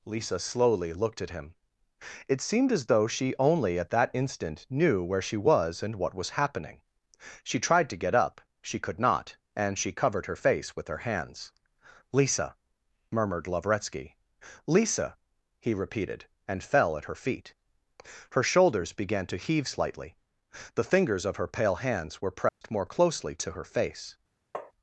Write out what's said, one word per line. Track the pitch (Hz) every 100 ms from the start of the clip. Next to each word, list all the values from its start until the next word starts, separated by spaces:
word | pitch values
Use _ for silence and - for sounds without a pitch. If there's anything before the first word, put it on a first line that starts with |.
Lisa | - 113 - 90
slowly | - 120 123 104 87
looked | 85 110 -
at | 92
him. | 85 73 - _ _ _ _ - - -
It | 135
seemed | - 220 262
as | 208 110
though | 113
she | 110 - 131 -
only | 135 170 104 87
at | 87
that | 113 127
instant | 127 135 - 85 76 -
knew | 131 170 98
where | 87 95
she | -
was | 110 117 139 85 85
and | 107 107
what | 85
was | 92 90 -
happening. | 147 - 76 - _ _ _ _ - -
She | - 131
tried | - 175 156
to | 92
get | 90
up, | 120 80 - _ _
she | - 107
could | - 82
not, | 123 76 - - _ -
and | 101 98
she | 101
covered | 95 131 98 87
her | 82
face | 139 87 - -
with | -
her | 78
hands. | 120 101 65 64 - _ _ _ - - _
"Lisa," | 131 135 - 73 - _ _ _ _ _
murmured | 113 104 87 85
Lavretsky. | 87 92 107 - 71 71 _ _ _ - - -
"Lisa," | 175 226 - 78 - _ _ _ _
he | 123
repeated, | 101 92 110 90 - - _ -
and | 95
fell | - 143 95 76
at | -
her |
feet. | 80 135 98 - _ _ _ _ - - - -
Her | 135
shoulders | 123 180 180 107 85
began | - 98 101 92
to | 95
heave | - 160 131
slightly; | - 80 - 67 _ _ _ _ - -
the | - 117
fingers | 185 160 95
of | 95
her | 90 87
pale | - 107
hands | 87 127 104 78 -
were | 95
pressed | - 110 _ -
more | 107
closely | 92 - 175 - 76 71
to | -
her | 85
face. | 78 127 87 - - - _ _ _ - - _